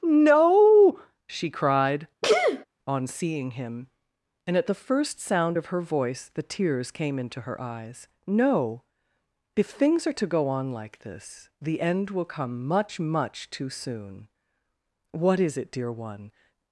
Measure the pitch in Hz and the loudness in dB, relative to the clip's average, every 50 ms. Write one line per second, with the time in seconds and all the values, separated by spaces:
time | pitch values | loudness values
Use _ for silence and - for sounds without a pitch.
0 | - 330 302 302 302 302 294 302 330 339 370 415 415 427 427 415 403 370 - - | 2 4 4 6 6 8 8 6 6 6 8 8 8 10 10 10 8 8 6 0
1 | - _ _ _ _ - - - - 156 - - 160 139 135 139 135 135 143 147 | -14 _ _ _ _ -16 -10 -6 -6 -6 -4 0 2 2 4 4 2 2 0 -2
2 | 160 _ _ _ - - 440 719 719 508 302 - - _ _ _ _ - 139 135 | -6 _ _ _ 2 2 2 4 4 0 0 -2 -10 _ _ _ _ -4 -4 -2
3 | 127 127 - - 180 165 160 147 131 127 113 127 127 117 117 120 131 _ _ _ | -4 -6 -6 -6 -4 -4 -4 -4 -6 -6 -8 -8 -8 -8 -10 -12 -14 _ _ _
4 | _ _ _ _ _ _ _ _ _ - 175 180 170 - 196 - - - 262 277 | _ _ _ _ _ _ _ _ _ 0 0 0 0 0 -4 -6 -2 -2 0 0
5 | 294 - - - - - 202 175 165 170 170 165 156 - 180 180 170 160 160 147 | 0 -2 -6 -12 -4 -2 0 0 2 0 0 -2 -4 -4 -6 -6 -4 -2 -2 -2
6 | 127 120 131 - - - _ - 143 _ - - 196 170 139 123 127 - _ - | -2 -2 -4 -8 -14 -12 _ -10 -10 _ -4 -2 -2 0 0 -2 -4 -8 _ -6
7 | 160 147 139 135 123 117 - 139 117 127 - - 127 123 117 113 113 113 123 - | -4 -4 -4 -4 -6 -8 -10 -12 -10 -10 -10 -10 -10 -10 -10 -12 -12 -14 -16 -20
8 | - _ _ _ _ - 196 220 254 277 262 170 127 110 113 131 _ _ _ _ | -20 _ _ _ _ -2 0 2 2 2 2 2 0 -2 -6 -10 _ _ _ _
9 | _ _ _ _ _ _ _ _ _ _ _ 220 202 - - - 277 294 330 330 | _ _ _ _ _ _ _ _ _ _ _ -2 -2 -2 0 2 2 4 4 2
10 | - 330 285 - 214 160 170 160 147 135 135 131 135 135 127 113 107 110 - _ | 0 -4 -2 -2 -4 0 0 0 0 0 -2 -2 -4 -4 -6 -8 -10 -12 -16 _
11 | - 113 87 - - - - - - _ _ _ 147 156 160 - 165 170 175 190 | -14 -14 -14 -12 -16 -18 -20 -20 -20 _ _ _ -6 -6 -4 -2 -2 -2 0 -2
12 | 202 196 196 185 170 - - 160 135 120 123 120 123 139 170 202 214 - - - | -4 -4 -4 -6 -6 -6 -6 -8 -6 -6 -6 -6 -4 -2 0 -2 -2 -4 -6 -6
13 | 165 156 160 156 131 107 - - - _ - - 139 131 - - - 135 120 110 | -4 -2 -2 -2 -2 -4 -8 -14 -18 _ -12 -10 -10 -10 -10 -10 -10 -10 -10 -10
14 | 101 98 95 95 107 _ _ _ _ _ _ _ _ _ _ _ _ _ _ _ | -10 -14 -16 -18 -20 _ _ _ _ _ _ _ _ _ _ _ _ _ _ _
15 | _ _ - 160 170 185 190 185 185 156 135 135 113 - - 131 123 120 117 113 | _ _ -8 0 0 2 2 2 0 -2 -2 -6 -10 -8 -8 -6 -6 -6 -8 -8
16 | 117 110 101 101 101 107 _ _ _ _ _ _ _ _ | -10 -12 -12 -14 -16 -18 _ _ _ _ _ _ _ _